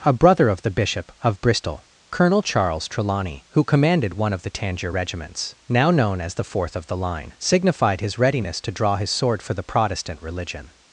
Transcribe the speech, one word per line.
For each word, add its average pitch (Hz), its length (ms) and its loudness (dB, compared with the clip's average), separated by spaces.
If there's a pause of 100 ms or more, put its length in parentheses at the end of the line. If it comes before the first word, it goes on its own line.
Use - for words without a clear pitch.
A 147 100 4
brother 160 360 6
of 95 140 -2
the 110 80 0
Bishop 95 400 -4 (120)
of 110 180 2
Bristol, 101 440 0 (240)
Colonel 180 320 4
Charles 87 460 0
Trelawney, 98 640 -2
who 151 120 4
commanded 143 520 2
one 104 180 0
of 92 80 -4
the - 80 -8
Tangier 90 420 -6
regiments, 87 680 -6 (120)
now 123 220 4
known 107 300 2
as 87 140 -6
the - 100 -4
Fourth 90 320 -4
of 87 100 -8
the 92 100 -4
Line, 87 440 -6
signified 170 600 2
his 101 160 -4
readiness 123 440 0
to - 100 -6
draw 101 240 0
his 98 160 -4
sword 117 320 -2
for - 120 -6
the 92 100 -6
Protestant 95 580 -2
religion. 80 480 -10 (220)